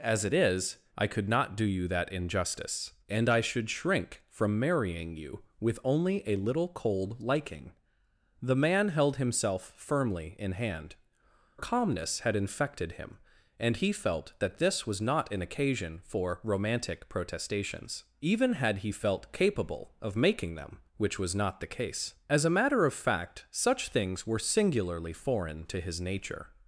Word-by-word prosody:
As 110 -2 +2
it 100 - 0
is, 95 +1 +3
I - - +3
could 105 -1 -2
not 115 -4 +3
do 110 +1 +1
you 95 -3 0
that 90 0 -1
injustice, 90 -2 -2
and 115 +4 +2
I 115 -1 +7
should 115 0 -1
shrink - - 0
from 105 0 0
marrying 90 - 0
you 80 -1 -11 0.2
with 115 +1 0
only 170 +9 +2
a 105 - +2
little 125 - 0
cold 105 - -2
liking." 120 - -2 0.7
The 130 +1 +3
man 180 +9 +5
held 145 -6 +3
himself 120 -7 +1
firmly 100 - -2
in 100 -3 -3
hand. 90 -8 -5 0.6
Calmness 240 0 0
had 115 -2 +1
infected 100 - -2
him, - - -13 0.4
and 115 0 +1
he 195 +2 +2
felt - - -3
that - - -1
this 190 0 +3
was 105 -3 -3
not 130 +5 +1
an 100 -2 -3
occasion 90 - -2
for 90 0 -3
romantic 110 +3 -1
protestations, 100 -1 -4 0.2
even 230 - +4
had 110 - +1
he 105 +1 -3
felt 100 -1 -2
capable 195 +3 0
of - - -5
making 85 -1 +3
them, 75 -3 -13 0.2
which 105 0 0
was 95 -3 -1
not 100 -2 -1
the - - -8
case. - - -3
As 145 +1 +5
a 165 +1 +4
matter 275 +8 +5
of - - +3
fact, - - -1
such 250 +1 +2
things 95 0 -1
were 110 0 0
singularly 105 - +2
foreign 85 - -3
to 95 - -4
his 85 -1 -5
nature. 95 +2 -6
110 Hz, 160 wpm, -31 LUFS, 95-140 Hz, 0.7 s, I